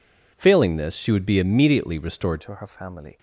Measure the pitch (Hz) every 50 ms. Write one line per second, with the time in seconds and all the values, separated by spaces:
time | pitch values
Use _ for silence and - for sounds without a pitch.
0 | _ _ _ _ _ _ _ _ - 185 196 175 123 90 80 78 76 80 - -
1 | - - 110 98 92 101 104 95 90 92 104 123 143 151 147 113 - - 85 78
2 | 73 82 - - - 90 80 78 - - 101 - 104 - - - 92 92 92 80
3 | 73 - - _